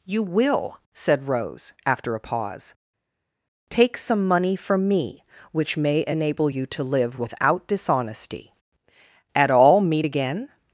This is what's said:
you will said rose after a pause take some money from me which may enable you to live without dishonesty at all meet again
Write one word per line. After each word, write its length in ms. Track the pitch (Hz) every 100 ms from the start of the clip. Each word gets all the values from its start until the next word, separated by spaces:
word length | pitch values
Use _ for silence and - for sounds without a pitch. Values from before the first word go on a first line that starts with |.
you 200 | - 208
will 580 | 196 180 269 254 - - _
said 340 | - - 143 135
rose 460 | 123 95 64 - _
after 300 | - 127 -
a 40 | 110
pause 540 | - 117 101 92 - _ _ _ _ _ _ _ _ _ _
take 280 | - 247 -
some 280 | - 214
money 300 | 190 175 185
from 320 | 190 - 190 196
me 380 | 196 117 - _ - -
which 240 | 156 151
may 300 | 160 147 147 151
enable 420 | 156 156 147 151
you 200 | 135 131
to 160 | -
live 360 | 131 135 120 123
without 480 | 117 - 139 175 -
dishonesty 880 | 202 - 135 113 110 - - - _ _ _ _ _ - _ _
at 160 | 143 139
all 300 | 127 135 196
meet 260 | 185 156
again 460 | 156 139 131 170 269 _ _